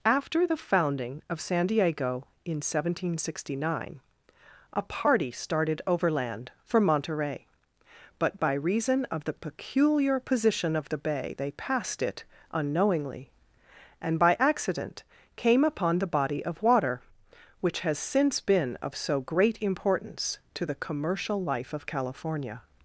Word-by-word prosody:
After 280 +9 +4
the 330 -2 +1
founding 145 - 0
of 170 -2 -4
San 175 -1 +1
Diego, 150 - +1 0.2
in 160 -4 -3
seventeen 170 +3 -1
sixty 155 -3 -4
nine, 160 0 -3 0.7
a - - -1
party - - +2
started 155 +5 -1
overland 145 - 0
for 230 - +4
Monterey, 150 -5 0 0.7
but - - 0
by - - +2
reason 220 - +1
of 160 -2 -4
the - - -2
peculiar 275 - +1
position 220 -11 +2
of 150 -3 -3
the 155 - -3
bay 145 -2 -3
they 140 +1 -3
passed 255 - -3
it - - -3 0.3
unknowingly, 150 -4 0 0.7
and 160 0 -1
by 170 0 +7
accident 295 +4 0 0.3
came 245 +4 +5
upon 175 - +1
the 195 - 0
body 145 -3 0
of 170 +4 -6
water 210 - +4 0.6
which 180 -2 -1
has 155 -4 0
since 275 0 +2
been 175 -12 +2
of 140 - -7
so 140 -2 -1
great 185 - +2
importance 195 -1 -1 0.2
to 175 - -2
the 145 -3 -4
commercial 180 +8 -2
life 140 -6 -3
of 150 -1 -7
California. 130 -2 -5
165 Hz, 140 wpm, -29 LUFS, 145-200 Hz, 0.7 s, by